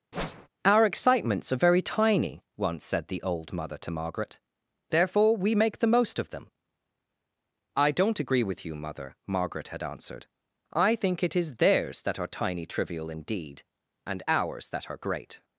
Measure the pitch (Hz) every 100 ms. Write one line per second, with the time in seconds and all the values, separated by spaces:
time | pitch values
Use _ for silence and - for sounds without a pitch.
0 | _ - - - - _ 190 214 220 -
1 | 247 254 117 98 - 127 175 180 - -
2 | 220 202 85 71 _ - 95 82 - 90
3 | 78 92 95 85 80 90 78 76 - 80
4 | 82 - - - _ _ _ _ _ 160
5 | 180 208 220 220 196 214 220 - 226 233
6 | 240 - 101 73 - _ _ _ _ _
7 | _ _ _ _ _ _ _ - 147 147
8 | 202 214 135 131 104 92 82 76 76 73
9 | 67 - - 95 90 80 - 80 76 73
10 | - 60 - _ _ _ _ - 196 233
11 | 190 180 175 180 165 120 175 151 76 -
12 | - 95 90 - 104 87 80 - 90 82
13 | 80 80 76 107 76 69 _ _ _ _
14 | - 95 120 156 87 60 - 76 - 73
15 | 101 82 58 - _